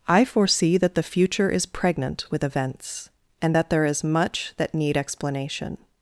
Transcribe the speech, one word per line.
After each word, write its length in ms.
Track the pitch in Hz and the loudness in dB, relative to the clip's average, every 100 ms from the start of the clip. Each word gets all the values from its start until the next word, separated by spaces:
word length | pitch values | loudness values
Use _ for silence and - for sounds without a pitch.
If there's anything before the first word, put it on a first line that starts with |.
| - | 4
I 180 | 180 | 4
foresee 520 | 254 226 196 - 165 180 | 4 2 2 2 2 4
that 180 | 180 | 2
the 80 | - | 0
future 460 | - 180 185 - 196 | -2 0 2 2 0
is 160 | 185 | 0
pregnant 600 | - - 180 160 131 143 - | -4 -2 -2 0 -4 -6 -6
with 120 | 151 | -4
events, 640 | 143 139 131 - - - - _ _ _ | -2 -2 -4 -6 -14 -14 -16 _ _ _
and 140 | 160 | 2
that 180 | 160 165 | 2 2
there 140 | 160 | 2
is 200 | 151 147 | 2 0
much 500 | 156 160 175 - - - | -2 0 0 -4 -10 -6
that 180 | 160 | -4
need 220 | 156 147 143 | -2 0 -2
explanation. 800 | 135 - 143 139 139 - - - _ _ | -4 -6 -6 -6 -8 -8 -10 -12 _ _